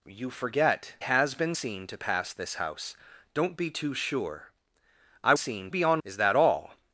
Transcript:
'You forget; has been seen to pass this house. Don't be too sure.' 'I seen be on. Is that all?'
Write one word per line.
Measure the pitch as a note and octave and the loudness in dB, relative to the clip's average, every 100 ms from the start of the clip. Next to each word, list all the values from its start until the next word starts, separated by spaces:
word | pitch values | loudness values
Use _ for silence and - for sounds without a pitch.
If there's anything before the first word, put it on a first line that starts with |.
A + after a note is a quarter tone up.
'You | - G2 B2 | -18 -10 -10
forget; | - B2 C3 D3+ G2+ - - | -6 -2 4 4 2 -4 -10
has | - C3 C#3+ | 2 2 2
been | C3 E3 | 0 -2
seen | E3+ B2+ F#2+ F#2+ | -2 -6 -8 -10
to | G#2 | -8
pass | - F2+ - | -2 -2 -2
this | - F2+ | -8 -8
house. | - D#2+ D2+ - - - - _ | -4 -6 -6 -12 -14 -20 -20 _
Don't | C#3+ F3+ E3+ | -4 -4 -2
be | E3+ | -6
too | - D3 | -4 -4
sure.' | C3 - C#3 F2 D2+ - _ _ _ _ _ _ _ | -4 -4 -2 -4 -6 -14 _ _ _ _ _ _ _
'I | A#2+ C#3+ | 4 4
seen | - G#2+ F#2+ | 2 -8 -6
be | F3+ | 0
on. | E3 D#3+ | 2 2
Is | G2+ F#2+ | -2 2
that | G#2 A#2 | 4 6
all?' | D#3 D2+ - - _ | 6 4 -4 -20 _